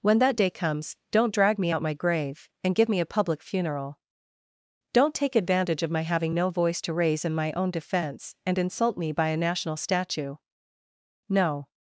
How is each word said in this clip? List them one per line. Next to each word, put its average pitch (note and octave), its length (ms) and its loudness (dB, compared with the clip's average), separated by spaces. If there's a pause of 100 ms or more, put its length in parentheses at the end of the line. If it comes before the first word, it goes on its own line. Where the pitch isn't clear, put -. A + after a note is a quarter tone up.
When G#3+ 160 4
that B3 180 4
day G3 160 2
comes, D3+ 460 -4 (140)
don't A3 240 2
drag G#3 240 4
me F3+ 120 0
out D#3+ 140 0
my D#3 120 -2
grave D3+ 560 -2 (140)
and F#3 120 2
give A3 120 4
me G3 120 0
a E3+ 60 0
public G#3 360 -2
funeral; D3 580 -4 (920)
don't D4 200 4
take C#4 200 -2
advantage F3+ 480 2
of D#3 80 -2
my D#3+ 120 0
having E3 340 0
no F3+ 160 0
voice E3+ 320 0
to E3 120 -6
raise D#3+ 300 0
in D#3+ 100 0
my D#3 180 -2
own F#3 180 -2
defense, E3+ 760 -6
and F#3 140 0
insult F#3 400 0
me D#3+ 140 -2
by D#3 160 0
a D#3+ 80 0
national E3+ 420 -2
statue. D#3+ 580 -4 (920)
No! E3 380 0 (160)